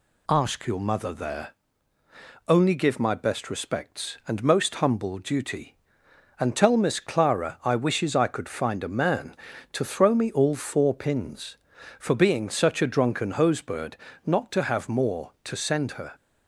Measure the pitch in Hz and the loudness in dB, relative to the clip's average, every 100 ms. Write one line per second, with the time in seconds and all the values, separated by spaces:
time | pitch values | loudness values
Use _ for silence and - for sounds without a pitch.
0 | _ _ - 151 123 - - 95 101 107 | _ _ 0 2 2 -4 -4 -4 -2 -2
1 | 92 82 76 73 - _ _ _ _ _ | -4 -6 -6 -8 -10 _ _ _ _ _
2 | _ - - - - 170 185 156 151 - | _ -20 -20 -14 2 4 4 4 2 2
3 | 113 104 113 95 - - - - - - | -2 0 -2 -4 -8 -10 -6 -6 -6 -12
4 | - - - 110 131 185 - - 147 110 | -12 -12 -6 -2 4 4 2 0 0 0
5 | 101 95 - 143 127 85 - _ _ _ | -4 -6 -4 -4 -4 -10 -12 _ _ _
6 | _ _ _ - 127 - 208 240 185 - | _ _ _ -2 -2 4 4 6 2 -2
7 | - - 156 101 82 - 123 120 147 - | -4 2 2 2 -4 -4 0 0 0 -2
8 | 160 135 117 - 87 - 123 101 87 107 | 0 2 2 0 -8 -4 -2 -2 -4 -2
9 | 170 151 - - - - - - 131 - | 0 0 -6 -18 -20 -20 -14 -8 -8 4
10 | 196 233 226 143 143 147 - 151 143 135 | 4 4 0 2 2 2 -2 2 2 2
11 | 147 139 82 - - - _ - - - | -2 -2 -4 -10 -16 -18 _ -20 -20 -12
12 | - 127 196 135 107 - 165 - 143 139 | -2 4 4 4 -2 2 2 2 0 2
13 | 123 107 107 95 165 151 - 80 80 - | 2 0 -4 2 2 2 -4 -6 -6 -10
14 | - - - 170 254 196 139 110 - 120 | -20 -10 -2 0 0 -4 -2 -2 -2 -2
15 | 127 87 73 _ - - - 151 131 - | 0 -2 -10 _ -12 -8 -4 -2 -2 -6
16 | 78 - _ _ | -14 -16 _ _